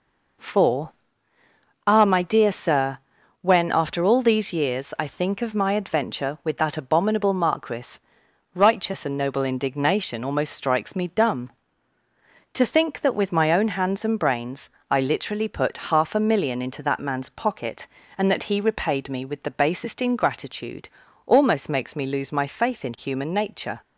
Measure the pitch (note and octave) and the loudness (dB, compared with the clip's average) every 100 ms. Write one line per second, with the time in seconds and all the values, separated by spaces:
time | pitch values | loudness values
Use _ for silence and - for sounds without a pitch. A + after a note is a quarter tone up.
0 | _ _ _ _ - G3+ D3 B2+ D#3 _ | _ _ _ _ -2 4 4 2 -6 _
1 | _ _ _ _ _ _ _ _ - G#3+ | _ _ _ _ _ _ _ _ 4 6
2 | G3+ F#3 F3 A3 G#3 - - C#3+ C3+ C3 | 6 4 4 4 4 2 0 2 0 -4
3 | _ _ _ _ F3+ F3+ E3+ D#3 D#3+ - | _ _ _ _ 4 4 4 0 0 0
4 | F3+ B3 A#3 A3 G#3 E3+ C#3 B2 C3+ - | 2 4 4 2 0 -2 -2 -2 -6 -6
5 | D3+ - F#3 G3 A#3 G#3 G3 G#3 F#3+ D#3 | -8 -4 -2 -2 -4 -2 0 -2 -2 -4
6 | - - C#3 D3+ D#3+ D3 D#3 D#3 C3 D#3+ | -2 -4 -6 -4 -6 0 -2 -2 0 2
7 | G3+ G#3+ G3 F#3+ E3 - - A#2+ - - | 2 2 0 2 0 0 -6 -8 -8 -16
8 | _ _ _ _ _ F3+ G#3 G3+ - F#3+ | _ _ _ _ _ 4 4 4 -6 -4
9 | C#3+ C#3 C#3 C#3 C3+ B2+ C3+ C#3+ C#3+ G3+ | -4 -2 -2 0 -2 -2 -4 0 0 0
10 | - A2+ B2+ C#3+ D3+ - C3+ B2+ - F#3 | -2 -6 -4 -2 -2 -4 0 0 -2 -6
11 | F3 - A3+ C#3 A#2+ _ _ _ _ _ | -4 0 0 0 -8 _ _ _ _ _
12 | _ _ _ _ _ - B3 D#4 D#4+ - | _ _ _ _ _ 0 2 2 0 0
13 | C#4 G#3 G3 E3 D#3 F3 A3 F#3 F#3 G3 | -2 0 0 2 4 4 2 0 -2 -2
14 | A3 A3 D3+ A#2+ A#2+ C3+ - _ _ C3+ | -2 0 0 0 -6 -10 -14 _ _ 0
15 | C3 C3 - G#3 G#3+ - C3 - - D#3 | 2 -2 -2 -4 -4 0 -2 -2 0 2
16 | E3 G#3+ G#3+ A3 C#3+ B2 B2+ B2+ C#3+ - | 2 0 2 2 0 -2 -4 -4 -2 -2
17 | C#3+ C3 C3 - G#3+ - A#2 - - - | -2 -4 -8 -4 -6 -4 -10 -8 -16 -20
18 | - - F#3+ G3 - G3+ G#3+ G#3+ - C#3 | -18 -2 0 0 0 0 0 -2 -2 -2
19 | C3+ B2+ C3 D3 D3 - C#3+ F3 A#3 - | -4 -8 -6 -6 -8 0 0 0 -6 -4
20 | B3 B3 D3+ - C3 - A#2+ B2 - _ | -2 0 0 -2 -12 -10 -10 -12 -16 _
21 | _ _ - B3+ C#4 D3 - C#3+ A#2+ D3+ | _ _ 4 6 6 2 0 -2 -2 -6
22 | C3+ C#3 C#3 D3 C#3 - A#3+ A#3 B2 A#2 | -4 -4 -2 -2 -2 -2 -2 -2 -8 -8
23 | - C3 C#3+ F#3 G#3+ - - A2+ _ | -6 -6 -2 -2 -4 -6 -8 -8 _